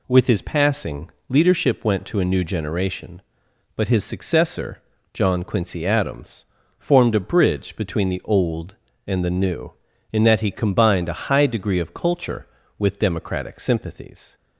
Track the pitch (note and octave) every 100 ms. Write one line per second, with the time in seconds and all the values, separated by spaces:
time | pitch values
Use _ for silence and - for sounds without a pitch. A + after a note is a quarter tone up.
0 | - B2+ B2+ G#2+ - D3+ D3 C#3 E2 C#2+
1 | D#2 _ _ B2+ E3+ F3+ C3+ G#2 A2 F#2+
2 | - G2+ F2+ F#2 E2 F2+ D2+ E2+ F#2+ -
3 | - F2 _ _ _ _ _ - G#2+ A#2
4 | - G2 - D#3+ E3 - A1+ - _ _
5 | _ - G2 F2+ F2+ G2+ E2+ E2+ E2+ A2
6 | D#2 A1+ - - _ _ _ _ - C3+
7 | A#2+ G#2+ - F3 A#2+ D2 - - G#2 A2
8 | F#2+ F#2 - G2+ F2 E2 E2 _ _ _
9 | - F#2+ F2 F2+ F#2+ D2+ B1 _ _ _
10 | _ G#2+ A2 A2 G#2+ - G#2+ F#2 A2 F#2+
11 | E2+ D#2+ - C#3 D3 A2 G2+ F2+ D#2+ -
12 | E3+ F3 - A1+ - _ _ _ G2+ -
13 | G2+ E2 - D#2 A#1+ - - C#3 D#2+ -
14 | - - - - _